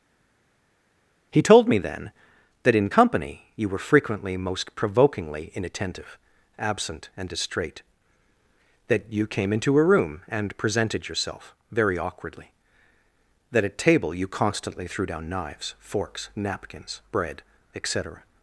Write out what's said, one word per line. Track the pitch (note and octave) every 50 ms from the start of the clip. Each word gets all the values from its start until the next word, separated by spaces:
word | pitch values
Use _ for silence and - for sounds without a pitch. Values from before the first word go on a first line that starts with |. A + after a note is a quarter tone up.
| _ _ _ _ _ _ _ _ _ _ _ _ _ _ _ _ _ _ _ _ _ _ _ _ _ _
He | - D3+
told | D3 - G#3+ A#3+ A#3 A#3+
me | A#2+ G2+
then, | D#2+ D#2 D2+ D2+ E2+ G#2+ _ _ _ _ _ _ _ _ _ _ _
that | B2+ A2+
in | A2 G2+
company | G2+ - A3 B3 A#3+ - G2+ D2 C#2+ D2 - _ _ _
you | - A2 F#2+
were | F#2+ F#2
frequently | - - D3+ C#3+ - - A2 F#2+ G2+ F#2+ F#2
most | F#2 F#2 F#2 F#2 - - - _
PROVOKINGLY | - - G#2+ G2 A#2+ C3+ C#3+ - - F2 D2+ D2+ D2+ D#2+ -
inattentive, | - A2 F#2 E2 - - G#2 F#2 E2+ - C#2 - - _ _ _ _ _ _ _ _ -
absent; | A2+ G#2+ G#2 G#2 - - D#2+ E2 - - _
and | - F#2 F2
distrait; | F2 - - - - - F2 D2+ - - - _ _ _ _ _ _ _ _ _ _ _ _ _ _ _ _ _ _ _ _
that | - A2+ G#2 - -
you | A2 G#2 A2
came | - - - G2 G2
into | G#2+ A2+ - C#3+ C#3
a | D3 D#3
room, | F3 G3+ F3 G2+ D#2 D2 E2+ -
and | - - G#2+ G#2 G2 -
presented | - - A2 G2+ A#2 A2 G#2+ - F#2+ -
yourself, | - D#2+ - - - C#2 - - - _ _ _ _
very | - A#2+ A2 G2+ F2+ E2+
awkwardly; | E2 F2+ - - - E2 - - - _ _ _ _ _ _ _ _ _ _ _ _ _ _ _ _ _ _ _ _ _
that | B2 A2+ G2+
at | G2 -
table | - - E3 B2+ G#2+ F2 D2+ E2+
you | F2+ F#2
constantly | - - - A#2 G#2 G2 - - G2+ F2 - F#2 F2
threw | - - G2
down | F2+ E2+ D#2 D#2+ D#2+
knives, | F#2 F#2+ E2 D2 - - - - - _
forks, | - - - G#2+ - - - - - - -
napkins, | A2 G2+ G2+ F#2 - - - - - - - - - _ _
bread, | - G#2 F2 D#2 C#2 - _ _ _ _ _ _ _
et | - -
cetera. | - - G#2 E2 E2 E2 - - _ _ _